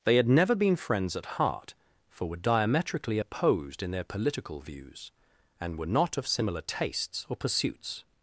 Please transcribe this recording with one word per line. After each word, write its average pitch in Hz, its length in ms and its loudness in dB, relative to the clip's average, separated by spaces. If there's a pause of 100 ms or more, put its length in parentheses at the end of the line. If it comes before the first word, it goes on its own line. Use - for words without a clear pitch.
They 117 120 4
had 123 120 6
never 175 280 6
been 196 200 4
friends 95 400 -2
at - 220 -8
heart, - 380 -2 (340)
for - 180 -6
were 85 100 -4
diametrically 113 800 0
opposed 98 640 0
in 90 80 -4
their 90 140 -2
political 104 560 -4
views, 69 500 -14 (480)
and 87 180 -4
were 80 100 -4
not 139 300 2
of 135 100 -4
similar 90 340 0
tastes - 680 -6
or 127 80 -4
pursuits. - 680 -4 (180)